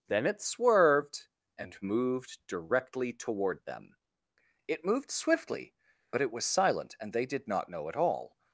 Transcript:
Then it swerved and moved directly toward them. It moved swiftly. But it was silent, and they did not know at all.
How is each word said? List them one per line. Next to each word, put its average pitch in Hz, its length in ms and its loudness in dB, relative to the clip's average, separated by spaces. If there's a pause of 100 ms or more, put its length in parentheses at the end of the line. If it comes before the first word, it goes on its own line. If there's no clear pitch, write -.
Then 107 180 0
it 202 160 -2
swerved 175 840 4 (300)
and 92 240 -12
moved 127 680 -2
directly 120 640 -2
toward 98 520 -2
them. 53 300 -12 (720)
It 156 180 -4
moved 233 260 0
swiftly. - 640 -2 (380)
But 120 100 0
it 135 100 0
was 113 140 -4
silent, 123 540 0
and 107 140 -10
they 117 120 2
did 131 200 -6
not 95 240 -2
know 80 180 -6
at - 80 -8
all. 123 400 -2 (180)